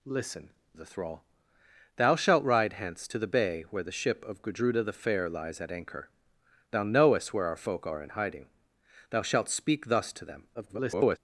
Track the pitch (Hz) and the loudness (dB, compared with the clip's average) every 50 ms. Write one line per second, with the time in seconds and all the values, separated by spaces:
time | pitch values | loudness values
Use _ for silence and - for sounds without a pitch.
0 | _ 135 131 135 120 - - 82 73 - _ _ _ _ _ - 80 - - 98 | _ -4 -4 -4 -4 -4 -10 -12 -14 -16 _ _ _ _ _ -20 -18 -12 -8 -8
1 | 87 80 80 78 _ _ _ _ _ _ _ _ _ _ _ - - _ _ - | -6 -6 -8 -10 _ _ _ _ _ _ _ _ _ _ _ -20 -20 _ _ 4
2 | 120 123 165 165 - - 180 151 143 135 120 113 110 101 - - 104 87 82 - | 6 6 6 6 6 6 6 6 6 4 4 4 4 2 -2 -6 -8 -8 -8 -10
3 | - - - 117 110 101 - 127 110 92 82 82 80 - - 98 85 87 - - | -12 -6 -4 -4 -2 2 2 2 2 2 -2 -4 -8 -6 -6 -6 -6 -4 -8 -2
4 | - 127 113 - - - 101 - - 110 90 - 120 123 117 117 110 104 98 - | -2 -2 -2 -2 -6 -12 -12 -6 -6 -8 -2 2 2 2 2 2 0 -2 -6 -4
5 | - 117 104 95 90 82 85 82 78 82 80 - 85 82 87 87 78 - - 71 | -2 0 0 0 0 -2 -4 -6 -6 -8 -8 -8 -8 -8 -8 -10 -10 -10 -12 -14
6 | 73 _ _ _ _ _ _ _ _ _ _ _ _ _ - 107 104 104 110 135 | -14 _ _ _ _ _ _ _ _ _ _ _ _ _ -2 -2 0 2 4 6
7 | 156 151 117 87 - - - 104 90 85 82 - - 113 92 85 - 85 80 76 | 8 8 6 4 0 -4 -4 -2 -2 -2 -4 -4 -4 -4 -4 -4 -4 -6 -8 -8
8 | 76 71 - 110 104 95 76 71 67 _ _ _ _ _ _ _ _ _ _ - | -8 -8 -4 -4 -4 -4 -4 -10 -18 _ _ _ _ _ _ _ _ _ _ -20
9 | - _ - 113 101 - - 120 104 - - - _ 156 151 147 - 113 117 107 | -12 _ -4 -4 -2 2 0 0 2 0 -6 -4 _ 0 -2 -2 0 2 2 2
10 | - - - - 82 80 73 69 - _ _ 117 107 _ - 107 131 117 - - | 2 -2 -12 -14 -14 -14 -14 -16 -18 _ _ -14 -14 _ -6 -4 -4 -2 2 4
11 | 143 113 85 - | 4 4 4 2